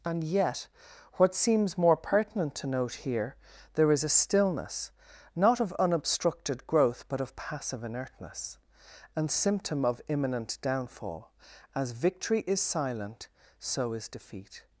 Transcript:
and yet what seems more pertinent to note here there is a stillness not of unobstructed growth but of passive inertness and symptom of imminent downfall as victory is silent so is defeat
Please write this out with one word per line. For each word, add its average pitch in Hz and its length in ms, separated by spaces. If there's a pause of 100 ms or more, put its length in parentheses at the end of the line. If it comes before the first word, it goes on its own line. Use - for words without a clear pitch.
and 170 200
yet 160 440 (460)
what 185 220
seems 214 420
more 170 200
pertinent 202 580
to - 120
note 127 260
here 120 420 (400)
there 156 160
is 143 120
a 151 60
stillness - 840 (440)
not 220 240
of 202 140
unobstructed 170 920
growth 135 420
but 135 140
of 131 140
passive - 480
inertness - 760 (580)
and 156 140
symptom 185 560
of 123 220
imminent 131 540
downfall 120 720 (440)
as 135 160
victory 175 560
is 190 140
silent 117 680 (320)
so 123 340
is 113 140
defeat - 560 (160)